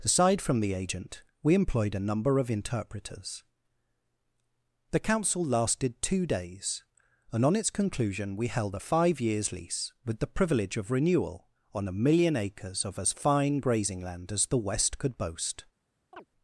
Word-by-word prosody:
Aside 185 +2 +6
from 125 -9 +1
the 100 -2 0
agent, 95 +1 -6 0.2
we 155 +2 +6
employed 125 - +2
a 100 +1 -3
number 120 +6 +2
of 130 -2 -1
interpreters; 105 -2 -6 1.5
the 160 - +2
council 205 -4 +1
lasted 120 0 +1
two 190 -1 +1
days, 95 - -4 0.5
and 115 +3 +2
on 150 - +5
its 220 -2 +2
conclusion 105 - -2
we 115 +4 -2
held 105 -5 -3
a 100 - -6
five 165 - +2
years' 105 -3 0
lease, 85 -2 -5
with 110 -1 -5
the - - -3
privilege 130 - +1
of 110 +1 -5
renewal, 155 +7 +1 0.2
on 100 -2 -4
a 90 - -7
million 155 +6 +4
acres 100 0 -4
of 100 -3 -8
as 95 -1 +3
fine 145 +4 +2
grazing 110 -7 0
land 90 +1 -11
as 100 -1 +4
the 125 -6 -1
West 95 - +2
could 135 -4 -3
boast. 80 0 -4
115 Hz, 160 wpm, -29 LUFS, 100-145 Hz, 1.5 s, Aside